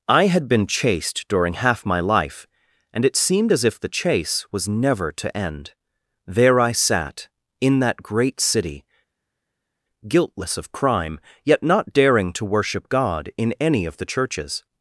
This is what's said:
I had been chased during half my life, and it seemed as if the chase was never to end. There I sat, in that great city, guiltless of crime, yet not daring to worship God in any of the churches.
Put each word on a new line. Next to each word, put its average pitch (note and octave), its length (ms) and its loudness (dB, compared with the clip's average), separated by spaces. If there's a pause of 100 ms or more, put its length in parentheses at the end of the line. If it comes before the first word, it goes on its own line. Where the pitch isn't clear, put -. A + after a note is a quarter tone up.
I D#3 200 6
had F3 200 2
been A2 200 2
chased - 600 -2
during F2 240 2
half A#2+ 320 0
my F2+ 140 0
life, F2 480 -2 (440)
and A#2 140 -2
it C3+ 100 2
seemed G#3 380 2
as B2 120 2
if A2+ 160 0
the F2+ 100 -8
chase - 640 -4
was F#2+ 160 -4
never G#2+ 440 0
to - 240 -8
end. D#2 360 -6 (540)
There B2 340 4
I A#2+ 120 2
sat, E2+ 560 -2 (320)
in C3+ 200 4
that B2 240 -2
great A#2+ 360 -2
city, E2 440 -2 (1200)
guiltless G#2+ 500 -2
of F2 140 -12
crime, E2+ 480 -2 (240)
yet D3 180 4
not F3+ 320 0
daring B2 400 4
to - 120 -6
worship G2+ 460 -2
God G2 480 -2
in A2+ 220 -2
any C#3 260 2
of D#2+ 120 -8
the F#2 80 -8
churches. - 640 -6 (140)